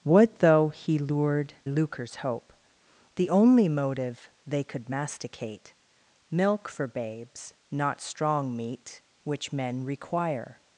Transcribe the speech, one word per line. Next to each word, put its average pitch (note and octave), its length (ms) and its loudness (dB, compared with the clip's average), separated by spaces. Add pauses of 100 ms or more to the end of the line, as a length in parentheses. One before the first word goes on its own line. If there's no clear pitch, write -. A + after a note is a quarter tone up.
"What G3 360 6
though D#3 300 6
he D#3 280 -2
lured D3 560 0 (120)
lucre's C#3 500 -4
hope, - 380 -6 (640)
The F3+ 120 0
only A3 400 6
motive C3+ 640 -4 (160)
they C#3+ 180 -2
could B2 240 -10
masticate, B2+ 880 -8 (560)
Milk G3+ 400 0
for C#3 180 -6
babes, A#2 640 -12 (180)
not C#3+ 300 -4
strong D3 560 -4
meat A#2 460 -10 (220)
which - 280 -6
men C3 320 -4
require? D#3 800 -6 (160)